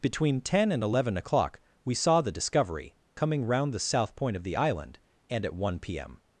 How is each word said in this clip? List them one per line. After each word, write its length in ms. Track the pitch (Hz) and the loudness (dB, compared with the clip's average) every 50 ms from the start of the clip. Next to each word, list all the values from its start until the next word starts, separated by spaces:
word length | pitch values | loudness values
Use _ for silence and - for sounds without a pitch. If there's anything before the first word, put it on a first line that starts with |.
Between 400 | - 135 - - 156 151 135 131 | -2 -2 0 2 2 2 2 0
ten 300 | - - - 196 214 214 | 0 0 2 2 4 4
and 100 | 175 120 | 2 2
eleven 340 | 110 107 113 131 131 120 98 | 0 2 2 2 2 2 -2
o'clock 460 | 90 - - - 135 90 69 - - _ _ _ _ _ | -2 -2 2 2 2 2 2 -4 -14 _ _ _ _ _
we 80 | 127 123 | -4 -2
saw 280 | - - 170 165 165 | 2 4 4 4 4
the 100 | 147 110 | 4 0
Discovery 640 | 80 87 - - - 151 123 87 80 76 71 67 _ _ _ _ _ | -4 -4 -6 0 2 2 2 2 -4 -8 -8 -12 _ _ _ _ _
coming 320 | - 156 156 156 143 123 | -2 -2 0 0 0 0
round 260 | 110 123 131 143 143 | 2 2 2 0 0
the 80 | 120 101 | -2 -4
south 360 | - - - 127 110 - - | -2 0 2 0 0 0 -2
point 200 | - 139 127 101 | -4 -4 -2 -2
of 80 | 92 87 | -4 -4
the 120 | 95 82 | -4 -2
Island 420 | 95 143 156 120 80 71 62 - - _ _ _ _ _ _ | 0 0 0 0 -2 -6 -12 -16 -20 _ _ _ _ _ _
and 160 | 123 113 101 | -6 -4 -4
at 80 | 85 85 | -4 -4
one 240 | 87 98 98 90 | -2 -2 -2 -2
P 220 | 85 - - 90 73 | -4 -6 -8 -8 -8
M. 240 | 67 64 62 - _ _ _ _ | -8 -10 -16 -20 _ _ _ _